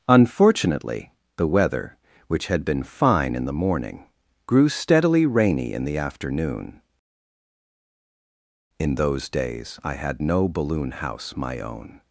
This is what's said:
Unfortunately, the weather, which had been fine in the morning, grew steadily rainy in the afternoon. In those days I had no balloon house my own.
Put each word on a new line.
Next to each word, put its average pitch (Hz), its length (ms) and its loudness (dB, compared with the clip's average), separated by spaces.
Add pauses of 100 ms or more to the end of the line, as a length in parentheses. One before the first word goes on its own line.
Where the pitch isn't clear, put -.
Unfortunately, 117 1040 4 (260)
the 85 100 2
weather, 82 500 0 (300)
which - 200 -2
had 82 180 -2
been 69 180 -2
fine 73 520 2
in 62 100 -4
the 69 80 -6
morning, 76 540 -4 (400)
grew 135 200 4
steadily 165 580 2
rainy 95 480 2
in 64 120 -4
the 73 120 -4
afternoon. 69 840 -6 (2000)
In 76 160 0
those 69 340 -2
days 60 540 -8
I 69 120 -8
had 71 280 -6
no 90 260 0
balloon 78 440 -4
house 64 440 -10
my 64 260 -8
own. 57 400 -14 (100)